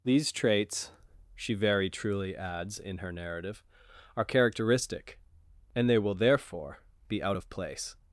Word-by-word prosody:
"These 140 +4 +4
traits," 105 0 +1 0.4
she 115 - -3
very 100 -2 +3
truly 100 -1 -3
adds 95 +2 -7
in 95 -1 -9
her 90 -2 -8
narrative, 85 +4 -8 0.5
"are - - +1
characteristic, 120 -3 +2 0.6
and 120 0 +3
they 120 - +7
will 105 -1 +1
therefore - - +2 0.3
be 105 -1 -3
out 100 0 0
of 95 - -8
place." - - -7
100 Hz, 140 wpm, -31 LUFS, 95-115 Hz, 0.6 s, they